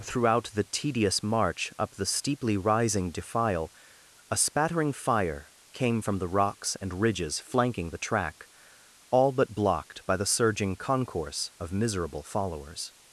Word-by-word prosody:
Throughout 120 -2 +2
the 105 - +2
tedious 105 -2 +1
march 110 0 0
up - - -2
the - - -5
steeply 125 -7 +1
rising 105 -2 +2
defile 90 -3 -1 0.6
a - - 0
spattering 155 -1 +3
fire 95 - -1 0.2
came 115 -3 +1
from 105 -2 -2
the 95 -2 -4
rocks 100 +2 +1
and 95 -1 -7
ridges 90 -9 +1
flanking 120 -9 0
the - - -8
track, - - -2 0.6
all 130 +2 +6
but 125 -5 +1
blocked 105 -2 -1
by 95 - +2
the 100 +1 -2
surging 105 -3 +3
concourse 130 +1 -2
of - - -9
miserable 95 -8 -2
followers. 85 -9 -6
105 Hz, 140 wpm, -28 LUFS, 95-120 Hz, 0.6 s, all